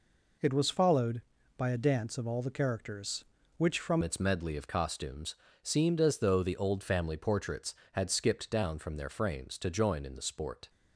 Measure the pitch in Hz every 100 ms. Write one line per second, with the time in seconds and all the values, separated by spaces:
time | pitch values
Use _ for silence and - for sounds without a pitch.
0 | _ _ _ _ 147 135 139 - 185 143
1 | 117 120 _ _ _ - 127 123 139 131
2 | 113 - 117 120 127 127 139 113 - 104
3 | 101 - - _ _ - 165 - - 165
4 | 87 - 95 92 82 76 - 90 82 -
5 | 73 67 80 - _ _ - 147 165 165
6 | 160 - 104 92 92 - 98 98 - 90
7 | 82 78 - 101 - 76 - - _ -
8 | 92 - 120 104 - 110 92 80 - 76
9 | 67 - 107 69 65 - 92 92 107 78
10 | 67 65 - - 73 60 - _ _